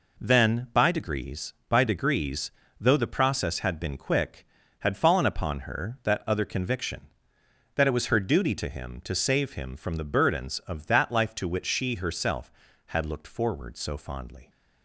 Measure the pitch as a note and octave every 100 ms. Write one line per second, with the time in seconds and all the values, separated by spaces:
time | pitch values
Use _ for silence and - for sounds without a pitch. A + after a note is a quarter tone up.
0 | _ - G#2+ B2 A2+ A#2 B2 B2 C#3+ E3+
1 | - C#2+ B1+ C#2+ - _ _ A#2+ B2+ F2+
2 | C#3 D3 C#3 C#3 - _ _ _ A2 C#3+
3 | A#2 - C3+ C3+ F2 - G#2 D#2+ E2 C#2
4 | - C#3+ D2+ - _ _ _ _ G#2 G2+
5 | D#3+ F#3 B2+ - D#2+ C#2+ C2+ - F#2+ C3
6 | - G#2 - G#2 G2+ G2 F#2 B2 - C#2+
7 | - _ _ _ _ _ _ - C#3 B2
8 | - A2 F#2+ D#3+ F3+ G2 C#2+ C2 B1 B1
9 | - G2 - C3+ C#3 - C2 - F2+ E2
10 | D2+ B2 D#3 D2+ C2 - - E2 - A#2
11 | D3 A#2 A2 - F2+ F2+ - - B2+ G#2
12 | F2+ - A#2 C2+ - _ - _ _ D#2+
13 | D#2 D2+ - - A#2 D#2 A#1+ - - C#2+
14 | - C2+ B1 B1 - _ _ _